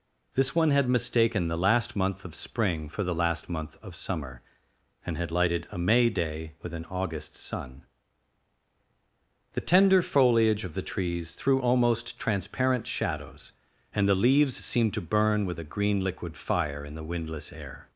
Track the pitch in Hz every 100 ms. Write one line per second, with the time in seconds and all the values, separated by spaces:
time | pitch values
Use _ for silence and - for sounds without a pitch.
0 | _ _ _ - 135 165 160 143 127 123
1 | - 117 113 104 85 82 92 117 - 101
2 | 95 95 87 - - - 104 80 76 -
3 | 90 85 85 82 - 82 78 - 104 -
4 | - 85 67 64 _ _ _ _ _ _
5 | - 78 82 85 87 85 - 92 90 120
6 | 120 95 80 78 80 - 87 82 82 92
7 | 92 78 - - - 104 69 65 - _
8 | _ _ _ _ _ _ _ _ _ _
9 | _ _ _ _ _ - - 185 196 190
10 | - 147 127 117 113 104 92 85 90 -
11 | 90 87 82 - - 135 127 127 120 113
12 | - - - 101 - - 131 127 - -
13 | 98 78 69 67 - _ _ _ _ 110
14 | 101 95 117 139 143 - - 123 113 101
15 | 82 107 110 107 95 82 78 104 104 101
16 | 92 90 87 80 - 95 76 71 73 78
17 | 78 85 80 80 - 73 69 67 -